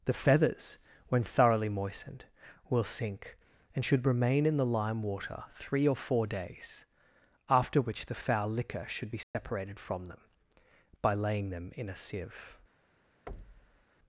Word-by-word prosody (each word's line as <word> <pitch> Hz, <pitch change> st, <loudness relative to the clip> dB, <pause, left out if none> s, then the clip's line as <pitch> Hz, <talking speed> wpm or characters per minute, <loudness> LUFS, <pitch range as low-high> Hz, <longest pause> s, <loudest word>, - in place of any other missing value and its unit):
The -, -, +2 dB
feathers, -, -, +4 dB, 0.3 s
when 125 Hz, -1 st, +3 dB
thoroughly 110 Hz, 0 st, +5 dB
moistened, 100 Hz, -1 st, -6 dB, 0.4 s
will 120 Hz, -2 st, +3 dB
sink, 105 Hz, -1 st, -2 dB, 0.4 s
and 130 Hz, -, +1 dB
should 135 Hz, +1 st, +3 dB
remain 130 Hz, +4 st, +4 dB
in 155 Hz, -1 st, +3 dB
the 130 Hz, -2 st, +3 dB
lime 110 Hz, -1 st, 0 dB
water 100 Hz, -2 st, -5 dB
three 140 Hz, +1 st, +1 dB
or 135 Hz, -, +2 dB
four 120 Hz, -3 st, +1 dB
days; 100 Hz, -5 st, -7 dB, 0.6 s
after 130 Hz, +2 st, +5 dB
which 110 Hz, -4 st, -4 dB
the -, -, -7 dB
foul 105 Hz, -1 st, 0 dB
liquor 120 Hz, +3 st, -4 dB
should -, -, -4 dB
be -, -, -7 dB
separated 100 Hz, +1 st, -5 dB
from 90 Hz, 0 st, -6 dB
them, 90 Hz, -, -15 dB, 0.8 s
by 105 Hz, -, +3 dB
laying 105 Hz, -1 st, -1 dB
them 90 Hz, 0 st, -9 dB
in 120 Hz, -5 st, -7 dB
a 95 Hz, -, -9 dB
sieve. -, -, -6 dB
110 Hz, 145 wpm, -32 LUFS, 100-125 Hz, 0.8 s, thoroughly